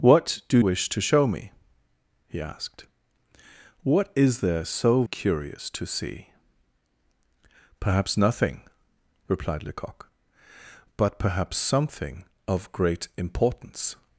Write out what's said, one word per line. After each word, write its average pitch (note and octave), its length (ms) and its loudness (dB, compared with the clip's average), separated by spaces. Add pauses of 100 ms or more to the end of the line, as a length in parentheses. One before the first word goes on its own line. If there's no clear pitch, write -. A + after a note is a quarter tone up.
"What C#3+ 460 6
do B2 120 6
wish F#2+ 300 2
to - 100 -4
show D3 260 2
me?" F#2+ 280 -6 (720)
he E2+ 140 -8
asked. - 440 -12 (960)
"What D#3 320 0
is C3+ 280 2
there E2 240 0
so B2 380 2
curious D#2+ 680 -4
to - 140 -8
see?" - 440 -10 (1500)
"Perhaps F#2+ 360 0
nothing," G#2 480 0 (640)
replied D#2+ 380 -4
Lecoq, - 440 -14 (880)
"but G2+ 240 0
perhaps F#2+ 380 -2
something F#2 680 -4 (240)
of F#2+ 240 -4
great F2 460 -2
importance." - 800 -4 (220)